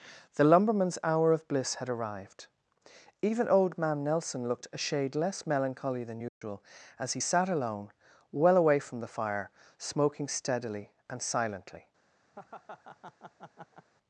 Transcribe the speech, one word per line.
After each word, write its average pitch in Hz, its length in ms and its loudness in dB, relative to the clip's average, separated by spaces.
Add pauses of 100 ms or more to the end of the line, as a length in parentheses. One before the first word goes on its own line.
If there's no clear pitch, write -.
(340)
The 147 80 6
lumberman's 185 600 6
hour 160 280 4
of 160 160 0
bliss 135 280 -2
had 127 140 -6
arrived. 107 580 -6 (720)
Even 220 260 0
old 190 300 4
man 156 260 -2
Nelson 147 440 -2
looked 120 260 -4
a - 40 -10
shade 139 380 -2
less 170 300 -4
melancholy 135 580 -2
than 113 180 -10
usual 113 440 -10 (360)
as 131 140 -6
he 131 80 -6
sat 180 300 0
alone, 113 420 -4 (400)
well 170 260 6
away 156 220 6
from 123 220 -8
the 113 60 -8
fire, 101 420 -4 (280)
smoking 147 500 -2
steadily 120 640 -6 (180)
and 123 120 -10
silently. 104 680 -6 (2250)